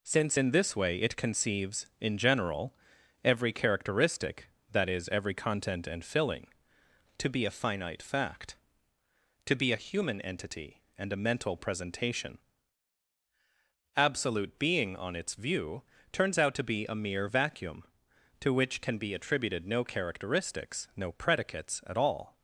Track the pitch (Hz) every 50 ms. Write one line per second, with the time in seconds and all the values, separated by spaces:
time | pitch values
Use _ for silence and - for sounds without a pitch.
0 | _ - - 160 156 151 - 143 135 127 127 180 196 - - 107 95 87 87 92
1 | 107 113 - - - 117 104 - - 117 101 101 98 95 98 - - - _ _
2 | - 110 104 98 104 127 135 127 95 85 76 73 107 135 _ _ _ - - _
3 | _ _ _ _ - 120 127 113 123 117 110 - - 117 101 - - - 98 107
4 | 147 170 - - - 76 - - - _ _ _ _ _ 104 104 92 90 92 90
5 | 85 - - 104 98 104 95 - - 117 104 101 - 107 92 87 82 71 82 85
6 | - - - 151 156 123 82 - - - _ _ _ _ _ _ _ _ _ _
7 | _ _ _ - - 139 123 131 113 101 - - - 117 101 98 90 85 80 -
8 | - - - 139 131 82 - - - - - _ _ _ _ _ _ _ _ _
9 | _ _ _ _ _ _ _ _ _ - 139 120 135 127 113 104 - - - 202
10 | 202 147 104 98 - 92 95 87 - - - - 76 67 - _ _ _ _ -
11 | 98 98 101 95 104 117 120 120 - 104 90 - - 110 95 90 87 87 85 -
12 | 120 120 117 - - 71 - - _ _ _ _ _ _ _ _ _ _ _ _
13 | _ _ _ _ _ _ _ _ _ _ _ _ _ _ _ _ _ _ _ 139
14 | 143 147 131 - - 135 113 104 101 - _ _ 139 156 180 165 117 95 92 -
15 | 92 92 87 85 - - - - 101 - 95 - 87 76 85 135 _ _ _ -
16 | _ _ - - 190 196 180 170 151 139 135 - 127 113 113 104 107 - 107 107
17 | 104 101 98 98 101 101 123 131 139 151 - - - 85 76 - - _ _ _
18 | _ _ _ _ _ _ _ _ - 143 127 131 131 127 - - - - 117 104
19 | 110 104 98 87 - - 151 139 120 104 - 85 82 98 113 120 120 - - 107
20 | 92 87 85 - - 101 135 185 180 - - - - _ - - - _ _ -
21 | 95 87 - _ - - 165 131 107 - - 80 - - - - - - 92 113
22 | 135 143 95 - - - _ _